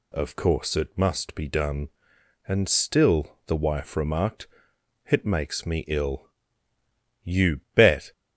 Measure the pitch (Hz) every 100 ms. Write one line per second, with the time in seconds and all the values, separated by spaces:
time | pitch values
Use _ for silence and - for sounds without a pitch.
0 | _ 76 71 - 90 73 - 85 76 -
1 | 95 - - - 73 78 73 71 71 _
2 | _ _ _ _ - 98 95 - - 151
3 | 143 80 71 _ - 78 76 73 - -
4 | 76 78 104 - - _ _ _ _ _
5 | - 147 107 87 73 - 85 82 - 76
6 | 71 67 _ _ _ _ _ _ _ _
7 | _ _ - 90 92 71 _ - 107 69
8 | - _ _